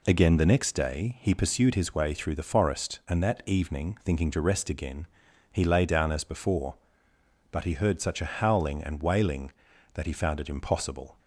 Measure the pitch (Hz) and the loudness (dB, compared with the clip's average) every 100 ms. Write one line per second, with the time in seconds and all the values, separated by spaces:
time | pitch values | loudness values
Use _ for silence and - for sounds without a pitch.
0 | - 87 85 82 80 139 - - 65 69 | 4 6 8 8 6 6 2 -2 -4 -4
1 | 110 123 - 95 90 - 127 104 85 80 | -6 -2 0 0 0 2 2 2 -2 -2
2 | 76 76 - 73 - 113 80 67 - - | -2 -2 -4 -6 0 2 2 -2 -8 -10
3 | - 85 95 - - 98 85 71 80 107 | -4 0 0 -2 -2 -2 -2 -4 -6 -6
4 | - 80 82 80 80 101 - 73 69 69 | -2 0 0 0 0 -2 -4 -6 -8 -10
5 | 82 _ _ _ _ - 85 87 87 80 | -14 _ _ _ _ 0 2 4 4 2
6 | 78 76 - 80 - 90 69 - _ _ | 2 -2 -6 -6 -2 -2 -4 -12 _ _
7 | _ _ _ _ _ 80 - 80 104 90 | _ _ _ _ _ -6 -4 0 0 0
8 | 95 - 82 - 110 107 76 73 73 73 | -4 -4 -8 -2 2 2 0 -4 -6 -2
9 | 80 98 101 69 69 _ _ _ _ - | 0 2 2 -2 -8 _ _ _ _ -8
10 | 80 76 82 76 71 71 - 90 - 67 | -6 -2 -2 -2 -6 -8 -2 -2 -2 -10
11 | 65 - | -14 -20